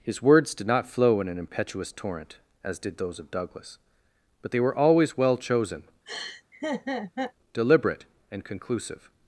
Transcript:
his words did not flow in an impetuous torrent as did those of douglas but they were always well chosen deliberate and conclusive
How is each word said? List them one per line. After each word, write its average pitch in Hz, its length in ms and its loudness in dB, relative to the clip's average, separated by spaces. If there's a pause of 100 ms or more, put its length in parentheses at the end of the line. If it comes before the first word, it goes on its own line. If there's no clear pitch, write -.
his - 200 -6
words 147 340 6
did 98 120 -8
not 120 220 0
flow 120 320 2
in 92 60 -4
an 90 100 -6
impetuous 90 540 -8
torrent 85 460 -10 (260)
as 92 160 -8
did 95 180 -10
those 90 220 -6
of 78 120 -16
douglas - 460 -10 (640)
but - 100 -8
they 120 80 0
were 123 160 2
always 156 420 4
well 127 200 4
chosen 104 460 -2 (1700)
deliberate 117 520 2 (260)
and 101 120 -10
conclusive - 680 -8 (180)